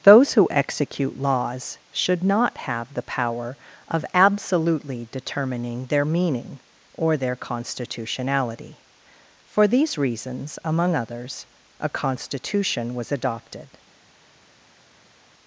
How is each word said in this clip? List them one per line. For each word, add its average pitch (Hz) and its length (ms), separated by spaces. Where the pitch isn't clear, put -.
Those 220 300
who 190 160
execute - 720
laws 127 560
should 180 320
not 196 360
have 120 360
the - 80
power 120 520
of 156 240
absolutely 165 960
determining 127 760
their 143 180
meaning 156 560
or 160 240
their 127 180
constitutionality. 123 1400
For 208 220
these 262 300
reasons, 131 680
among 170 320
others, 120 520
a 151 80
Constitution 131 1040
was 123 180
adopted. 131 680